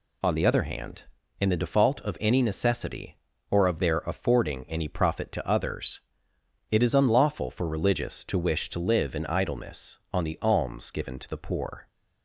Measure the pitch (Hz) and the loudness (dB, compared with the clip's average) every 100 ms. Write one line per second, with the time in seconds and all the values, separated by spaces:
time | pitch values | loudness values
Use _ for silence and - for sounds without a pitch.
0 | _ _ 92 78 95 127 73 57 55 50 | _ _ 0 2 2 2 -2 -6 -8 -12
1 | - _ _ _ 98 87 82 107 117 - | -18 _ _ _ 0 2 0 4 2 2
2 | 104 90 107 131 120 95 120 117 - 57 | -6 -2 0 2 2 0 0 0 -4 -6
3 | 50 _ _ _ _ 101 92 85 90 80 | -12 _ _ _ _ 2 2 2 0 0
4 | - - - 123 82 67 64 82 76 - | -2 -4 2 2 2 -4 -4 -4 -4 0
5 | 87 - - - - 104 76 50 - - | 0 0 -6 -6 -2 -2 -2 -4 -4 -4
6 | _ _ _ _ _ _ _ 110 120 139 | _ _ _ _ _ _ _ 2 4 4
7 | 135 117 147 - 65 - 85 78 92 82 | 4 4 2 0 -6 -2 -4 2 2 2
8 | 60 - - 92 85 76 - 85 90 113 | -2 -6 -2 0 0 0 -2 -2 0 2
9 | 71 71 80 87 92 65 - - - - | 0 -2 -2 0 0 -4 -6 -6 -6 -8
10 | _ - 80 80 110 98 65 57 - - | _ -2 -2 -2 0 2 0 -4 -4 -4
11 | 71 65 - 76 - 82 58 - - _ | -6 -8 -8 -8 -4 -4 -4 -10 -18 _
12 | _ _ | _ _